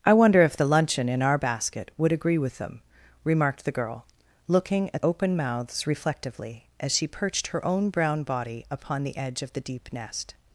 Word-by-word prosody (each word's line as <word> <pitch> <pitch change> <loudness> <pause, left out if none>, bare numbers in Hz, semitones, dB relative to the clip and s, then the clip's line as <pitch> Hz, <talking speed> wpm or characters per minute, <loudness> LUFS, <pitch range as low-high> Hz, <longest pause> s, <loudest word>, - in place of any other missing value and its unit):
"I 210 - +9
wonder 215 -4 +9
if 160 - +3
the 150 - +2
luncheon 150 -4 +3
in 125 +1 -1
our 140 +2 +4
basket 120 -5 -3
would 160 +1 +3
agree 165 +1 +2
with 130 -5 -3
them," - - -10 0.4
remarked 150 -4 +1
the - - -1
girl, - - -6 0.4
looking 185 +2 +2
at 155 - -5
open 180 +2 +1
mouths 120 -6 -3
reflectively 130 -6 -5
as 140 -3 +1
she 155 - +1
perched 200 +5 -2
her 170 - -4
own 195 +3 +1
brown 155 -4 0
body 120 -3 -5
upon 140 0 -5
the 140 - -6
edge 130 -1 -5
of 135 -1 -9
the 140 - -4
deep 130 -1 -11
nest. - - -8
150 Hz, 195 wpm, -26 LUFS, 130-170 Hz, 0.4 s, I